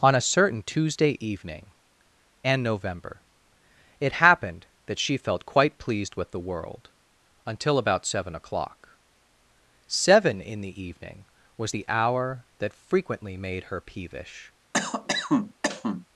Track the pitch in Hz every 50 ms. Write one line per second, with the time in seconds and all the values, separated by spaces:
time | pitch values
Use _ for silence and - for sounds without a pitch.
0 | - 135 135 123 - - - 175 196 196 131 110 - - - 156 160 156 143 -
1 | 156 147 127 - 113 107 101 92 - 87 78 76 - - _ _ _ _ _ _
2 | _ _ _ _ _ _ _ _ - 131 135 131 123 113 110 101 98 98 90 85
3 | - - - - _ _ _ _ _ _ _ _ _ _ _ _ _ _ _ _
4 | 143 135 - - 165 175 175 - - 92 82 85 - _ _ _ _ - 104 -
5 | - - 139 135 - 113 95 87 - - - 135 139 151 - _ - - 113 104
6 | 101 - - - 90 _ - 95 87 92 90 82 85 - - - _ - _ _
7 | _ _ _ _ _ _ _ _ _ 117 110 - - 151 147 135 110 107 95 90
8 | - - - 104 92 95 80 73 - - 107 90 73 - - _ - - - _
9 | _ _ _ _ _ _ _ _ _ _ _ _ _ _ _ _ _ - - -
10 | - - 190 220 196 160 110 95 - - 110 107 98 95 - - 92 87 85 _
11 | - 87 - 98 98 _ _ _ _ _ _ - 113 107 - 107 - - 110 113
12 | 113 120 123 127 127 131 131 123 - _ _ _ 101 107 - - - _ - 190
13 | 180 - 117 - - 101 95 92 95 92 92 92 - - 98 87 - - - 98
14 | 90 82 - 64 - - - - - - _ _ _ _ - - - - - 220
15 | - - - - - - 311 240 208 - - _ - 294 - - - 233 92 -
16 | - _ _